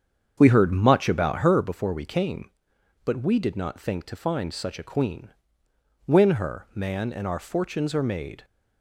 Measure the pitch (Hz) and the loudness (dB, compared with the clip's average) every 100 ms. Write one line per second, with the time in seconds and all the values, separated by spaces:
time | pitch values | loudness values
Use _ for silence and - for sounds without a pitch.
0 | _ _ _ _ 139 120 92 92 113 135 | _ _ _ _ 8 8 4 4 4 4
1 | - 82 82 - 160 180 95 87 101 78 | 2 0 -2 0 2 2 -2 -6 -6 -6
2 | 73 170 185 - - _ _ _ _ _ | -6 -6 -4 -8 -14 _ _ _ _ _
3 | - 113 143 233 127 95 87 - - 90 | -6 -4 -2 -2 -2 -4 -6 -6 -6 -6
4 | - - 165 165 87 - 92 - - - | -8 -8 -6 -4 -6 -8 -10 -10 -6 -2
5 | 123 78 - _ _ _ _ _ _ _ | -2 -4 -18 _ _ _ _ _ _ _
6 | - 165 202 135 82 58 - - 95 95 | 2 6 6 2 -2 -8 -12 -8 -6 -4
7 | 117 101 98 87 - 175 180 160 151 151 | -6 -6 -6 -6 -6 -6 -4 -4 -4 -2
8 | 131 92 69 - _ _ _ _ | -2 -4 -8 -14 _ _ _ _